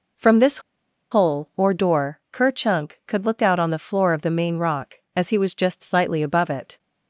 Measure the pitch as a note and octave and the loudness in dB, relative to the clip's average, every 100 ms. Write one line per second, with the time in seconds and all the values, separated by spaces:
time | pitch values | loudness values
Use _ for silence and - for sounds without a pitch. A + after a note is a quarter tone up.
0 | _ _ A3+ A3 C4+ - - _ _ _ | _ _ 4 6 4 0 -10 _ _ _
1 | _ A3 F3 C#3+ D#3 - F#3+ F3+ F#3+ D#3 | _ 2 2 0 -6 0 0 2 2 2
2 | C#3 D3+ _ - B3+ C4 A3+ F3 D3 - | 0 -8 _ -2 -2 0 -2 -2 -4 -14
3 | - G#3 G#3+ A3+ G#3 F3+ E3 D#3+ - G3 | -6 -4 -2 0 0 2 0 -2 -4 0
4 | F#3+ D#3 E3+ E3 E3+ E3 E3+ C#3+ B2+ - | 0 0 -2 -2 -2 -2 -4 -4 -8 -20
5 | _ F#3 F3 G#3+ F#3+ - F#3 - - F3+ | _ -4 -2 0 -2 -2 -2 -2 -2 0
6 | F3 D#3+ D3+ E3+ E3+ C3+ - - _ _ | 0 -2 0 0 -2 -6 -8 -20 _ _